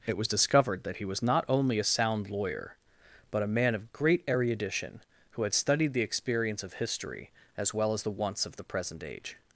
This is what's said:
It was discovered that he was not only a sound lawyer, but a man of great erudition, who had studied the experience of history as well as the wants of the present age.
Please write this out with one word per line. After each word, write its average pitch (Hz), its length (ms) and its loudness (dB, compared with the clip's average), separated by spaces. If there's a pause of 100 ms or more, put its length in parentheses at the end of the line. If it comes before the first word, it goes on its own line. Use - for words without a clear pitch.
It 101 120 0
was 110 100 0
discovered 110 560 4
that 90 140 -6
he 104 80 -6
was 95 160 -2
not 127 260 2
only 131 320 2
a 104 40 0
sound 110 460 0
lawyer, 95 460 -4 (560)
but 107 120 2
a 101 40 0
man 117 280 4
of 107 180 -10
great 165 340 2
erudition, 120 720 -2 (320)
who 117 120 -2
had 104 100 0
studied 147 400 2
the 127 80 2
experience 113 640 -2
of 95 100 -10
history - 560 -6 (280)
as 101 160 -2
well 107 200 2
as 107 100 -2
the 110 60 0
wants 101 360 -2
of 92 100 -12
the 95 80 -14
present 80 400 -6
age. 62 340 -12 (180)